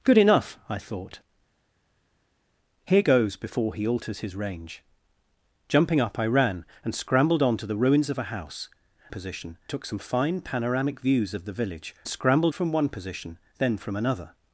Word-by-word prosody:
Good 255 -3 +7
enough, 210 0 +6
I - - -5
thought. - - -10 1.7
Here 195 +2 +6
goes 120 - +4
before 110 +2 -3
he 105 0 -3
alters 115 -3 -3
his 100 -4 -7
range. 95 -5 -8 0.8
Jumping 160 +1 +4
up 115 -5 -1
I 110 - +1
ran 115 -8 +2 0.2
and - - -3
scrambled 150 +5 +3
on 125 -5 +4
to 110 - -9
the 105 - -3
ruins 140 +6 +3
of 135 - -4
a 125 - -3
house, 90 -10 -8 0.4
position 95 -4 -10
took - - -6
some - - -5
fine 150 +9 -1
panoramic 130 +2 -2
views 130 -7 +1
of 85 - -7
the 105 - -8
village, 95 -8 -6
scrambled 150 +5 +3
from 175 -3 -2
one 155 -3 +2
position 90 -5 -10 0.2
then 120 -6 +1
from 100 +4 -7
another. 125 +4 -2
120 Hz, 165 wpm, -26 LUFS, 105-140 Hz, 1.7 s, Good